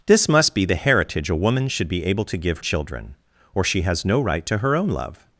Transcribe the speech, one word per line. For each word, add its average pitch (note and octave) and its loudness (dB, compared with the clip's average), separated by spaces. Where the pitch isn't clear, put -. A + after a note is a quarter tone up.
"This G#3+ 6
must D#3 4
be F#2+ 2
the F2+ 0
heritage F2 0
a F2+ 2
woman A#2+ 0
should G#2 -4
be E2+ -4
able G2 0
to - -6
give E2 -2
children, C2+ -6
or F#2+ 0
she F#2 0
has F2 -2
no G#2+ 2
right E2+ -2
to G#2+ -2
her C3+ 0
own F#3 -2
love. C#2 -6